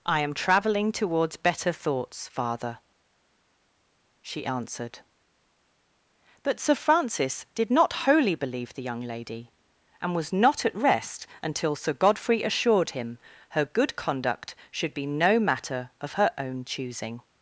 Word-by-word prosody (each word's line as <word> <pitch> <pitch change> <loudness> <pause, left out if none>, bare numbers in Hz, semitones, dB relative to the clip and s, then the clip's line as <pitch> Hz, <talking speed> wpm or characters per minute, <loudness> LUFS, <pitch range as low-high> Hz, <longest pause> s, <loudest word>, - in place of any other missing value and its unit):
"I 155 - +3
am 145 0 -1
travelling 205 +6 +3
towards 165 -7 0
better 175 0 +1
thoughts, 145 -6 -4
Father," 120 0 -5 1.4
she - - -8
answered. 120 -2 -6 1.4
But - - -1
Sir 295 - +4
Francis 285 - +1
did 225 +1 -1
not 325 +7 +6
wholly 275 - +4
believe 125 -5 -6
the 135 - -9
young 120 -1 -6
lady; 115 -1 -9 0.5
and 175 0 -2
was 165 -1 -3
not 230 +10 +4
at - - +1
rest - - +1 0.2
until 155 -1 -1
Sir 155 - -2
Godfrey 215 - +3
assured 215 -4 +3
him 120 -4 -7 0.3
her 150 -2 +2
good 215 - 0
conduct 130 -3 -3 0.2
should 165 -2 -3
be 140 -1 -5
no 170 +10 +4
matter 130 - -1
of 145 0 -8
her 205 +1 +4
own 130 -2 -6
choosing. 120 -3 -6
150 Hz, 140 wpm, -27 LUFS, 125-205 Hz, 1.4 s, not